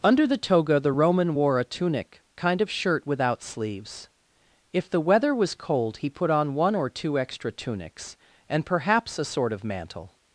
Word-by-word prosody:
Under 300 +4 +7
the 275 -1 +1
toga, 160 - +4
the 145 0 +1
Roman 165 +3 +3
wore 145 -3 +3
a 125 - 0
tunic, 165 -3 -4
kind 175 +2 0
of 215 - +2
shirt 175 -7 -1
without 135 -4 0
sleeves. 105 -2 -9 0.6
If 185 - -2
the 180 - +1
weather 215 - +4
was 200 -9 0
cold, 120 -8 -2
he 145 - -4
put 170 +4 -2
on 150 -2 +2
one 180 +8 +2
or 195 - -1
two 150 -4 -3
extra 130 0 -4
tunics, 100 - -10 0.3
and 150 +2 -1
perhaps 205 +4 +1
a 155 - -1
sort 120 -5 -2
of 105 - -10
mantle. 95 -6 -9
155 Hz, 185 wpm, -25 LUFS, 130-180 Hz, 0.6 s, Under